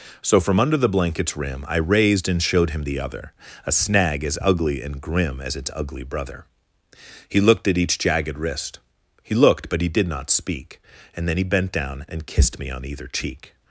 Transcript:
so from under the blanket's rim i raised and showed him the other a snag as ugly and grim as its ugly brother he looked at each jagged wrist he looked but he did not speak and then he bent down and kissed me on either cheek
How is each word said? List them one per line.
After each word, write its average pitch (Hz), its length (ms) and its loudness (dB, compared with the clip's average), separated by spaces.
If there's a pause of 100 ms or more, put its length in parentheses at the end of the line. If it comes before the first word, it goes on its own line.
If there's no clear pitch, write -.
(200)
so - 180 4
from 95 200 2
under 147 180 2
the 127 120 2
blanket's 87 480 0
rim 69 300 -6
i 85 100 -2
raised 101 500 4
and 90 140 0
showed 85 300 2
him 76 120 -4
the 71 160 -4
other 62 340 -10 (320)
a - 60 -2
snag 82 520 2
as 73 180 -2
ugly 82 400 2
and 69 200 -8
grim 78 400 -2
as 67 140 -6
its 67 180 -10
ugly 65 300 -8
brother 65 420 -8 (840)
he 101 100 4
looked 104 280 6
at 90 100 2
each 87 200 2
jagged 78 400 -2
wrist 76 420 -6 (440)
he - 120 -4
looked 123 340 4
but 82 120 0
he 87 80 2
did 90 180 2
not 69 220 -6
speak - 520 -4 (340)
and 85 120 -2
then 82 100 0
he 92 60 0
bent 92 280 0
down 69 360 -6
and 80 200 -8
kissed - 320 2
me 69 100 -6
on 64 160 -8
either 69 220 -10
cheek - 460 -8 (160)